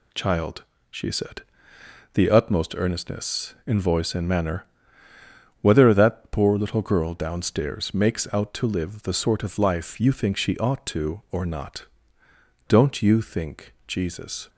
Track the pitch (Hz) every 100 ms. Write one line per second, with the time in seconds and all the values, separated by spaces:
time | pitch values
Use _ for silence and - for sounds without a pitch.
0 | _ - 101 87 78 - - _ _ -
1 | - - - - - _ _ - - -
2 | _ - 90 107 - 90 80 - 92 85
3 | - - - - - - - 104 92 82
4 | 85 90 85 90 80 87 - _ _ _
5 | - - - - _ _ 101 117 127 101
6 | 110 - _ - 101 104 104 110 98 95
7 | 82 82 80 87 - - 73 - - 92
8 | 107 - - 104 104 - 120 98 80 107
9 | - 90 - 107 101 - 101 87 - -
10 | 123 135 104 95 - 92 113 131 - 82
11 | 78 90 _ 90 90 76 67 - - _
12 | _ _ _ _ _ _ _ 107 139 -
13 | 104 110 113 92 78 - - _ - -
14 | 90 82 80 - -